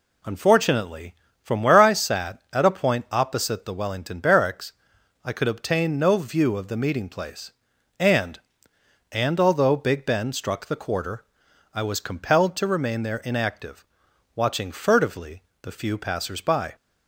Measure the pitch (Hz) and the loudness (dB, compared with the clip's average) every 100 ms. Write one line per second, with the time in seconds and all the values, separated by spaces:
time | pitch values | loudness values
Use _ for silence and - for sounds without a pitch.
0 | _ _ - 98 185 220 - 123 92 80 | _ _ -10 0 4 4 4 0 -2 -12
1 | 87 _ _ _ - 110 117 180 214 208 | -14 _ _ _ -4 0 6 8 8 4
2 | - 98 87 95 _ 123 185 190 131 120 | -2 -2 -4 -10 _ 2 2 2 0 0
3 | - 113 131 123 - 110 - 95 104 95 | -2 -2 -2 -2 -4 -4 -6 -6 -6 -6
4 | 87 90 147 185 95 - - _ _ _ | -10 -4 4 4 4 -4 -16 _ _ _
5 | _ _ 127 - 120 110 - 165 165 143 | _ _ -12 -2 -2 -2 -2 -2 0 2
6 | 165 202 131 160 143 101 95 113 139 143 | 2 2 0 0 0 0 -4 -4 -2 -4
7 | 95 - 78 - - _ _ _ _ _ | -6 -10 -12 -12 -18 _ _ _ _ _
8 | 190 156 90 78 _ _ _ _ _ _ | 4 4 0 -12 _ _ _ _ _ _
9 | _ 110 131 170 180 156 135 143 131 139 | _ -2 0 4 2 4 2 2 0 -2
10 | 139 110 120 135 - 98 - - - 101 | 0 -2 -2 -4 -6 -6 -6 -8 -4 -4
11 | 87 113 _ _ _ _ _ 107 107 101 | -4 -10 _ _ _ _ _ -6 -4 -4
12 | - 90 - 160 185 180 196 185 127 113 | -6 -10 2 2 2 0 -2 -2 -2 -2
13 | 110 113 123 123 110 - 76 - _ _ | -4 -6 -4 -2 -2 -4 -18 -18 _ _
14 | _ _ _ - 117 - 95 - - 226 | _ _ _ -2 -2 -2 -10 -4 2 4
15 | 131 92 80 85 _ _ - - 110 107 | 2 -4 -14 -16 _ _ -16 -8 -6 -4
16 | - 87 - 92 - 156 82 - _ _ | -6 -6 -6 -6 -2 -2 -4 -12 _ _